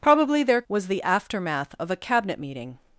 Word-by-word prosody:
Probably 295 0 +5
their 250 -3 +3
was 205 -2 -2
the 195 -1 -2
aftermath 180 -6 -2
of 165 - -6
a 185 - -1
cabinet 230 -5 -1
meeting. 130 -3 -11
195 Hz, 180 wpm, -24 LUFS, 160-245 Hz, -, Probably